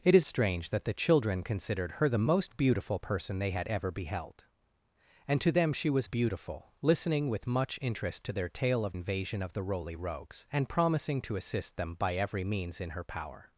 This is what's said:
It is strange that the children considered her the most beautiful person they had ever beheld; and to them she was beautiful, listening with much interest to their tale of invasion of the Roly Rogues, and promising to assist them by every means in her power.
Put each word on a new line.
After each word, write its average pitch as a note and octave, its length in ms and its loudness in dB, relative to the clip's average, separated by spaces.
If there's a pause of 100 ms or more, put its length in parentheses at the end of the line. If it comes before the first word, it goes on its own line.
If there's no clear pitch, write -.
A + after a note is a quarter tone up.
It F#3 120 8
is F3 100 8
strange F#2 460 0
that G#2+ 140 0
the G#2+ 100 0
children A2 480 2
considered F#2+ 500 -2
her D3+ 160 2
the A#2 100 2
most D#3+ 380 2
beautiful A2 420 2
person F#2+ 420 -4
they G2 120 0
had F2+ 160 -2
ever G2 240 0
beheld; E2+ 540 -6 (800)
and C#3+ 140 2
to E3 100 4
them D#3+ 220 4
she - 160 0
was C3+ 180 2
beautiful, A2 760 -2
listening D3+ 480 2
with G#2+ 160 -2
much B2+ 340 -2
interest G#2+ 440 -4
to G#2 100 -6
their F#2 160 -2
tale B2+ 340 0
of G2 80 -4
invasion F#2+ 500 -4
of F#2 120 -6
the G2+ 80 -2
Roly F2 340 -4
Rogues, E2 560 -8
and C#3+ 160 0
promising D#3+ 540 0
to G#2+ 140 -4
assist - 420 -4
them E2+ 160 -4
by F2+ 220 -2
every F#2+ 280 -2
means F#2 340 -4
in F2 120 -6
her E2+ 140 -8
power. D#2 540 -10